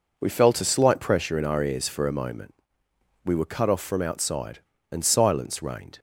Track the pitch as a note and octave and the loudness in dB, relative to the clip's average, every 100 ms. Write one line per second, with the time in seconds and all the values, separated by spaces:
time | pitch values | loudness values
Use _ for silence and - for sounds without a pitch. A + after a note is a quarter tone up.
0 | _ _ G2+ - A#2+ A#2+ F#2 - C3 - | _ _ -6 6 4 6 -2 4 4 4
1 | - F#2+ - D#2+ D2 D2+ C#2+ C2 - - | 2 0 2 -2 0 0 0 -2 -6 -2
2 | C#2+ C#2+ B1 A#1 G1+ _ _ _ _ _ | -2 -2 -6 -8 -16 _ _ _ _ _
3 | _ _ - E2+ D#2+ - A2 F#2+ - F#2+ | _ _ -2 -2 -2 -2 0 0 -2 -4
4 | F2 - - D2+ A1 A#1 _ _ _ E2 | -4 -4 -6 -6 -8 -14 _ _ _ -4
5 | - - A2+ D2+ A#1+ - D2 A1+ G1+ - | 0 4 4 2 -4 -8 -8 -10 -14 -20